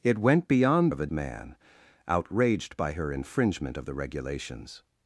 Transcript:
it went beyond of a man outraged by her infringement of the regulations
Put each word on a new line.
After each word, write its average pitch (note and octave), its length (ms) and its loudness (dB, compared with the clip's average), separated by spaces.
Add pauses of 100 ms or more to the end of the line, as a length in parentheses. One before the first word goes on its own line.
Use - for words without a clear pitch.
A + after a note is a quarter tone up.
it A#2+ 140 4
went C3+ 300 4
beyond D3 460 4
of C#2 100 -4
a D2+ 100 0
man C2+ 460 -6 (500)
outraged F#2+ 680 0
by D2+ 160 -2
her D2+ 200 -4
infringement C#2 640 -2
of C2+ 80 -10
the C#2 80 -8
regulations C2+ 880 -8 (240)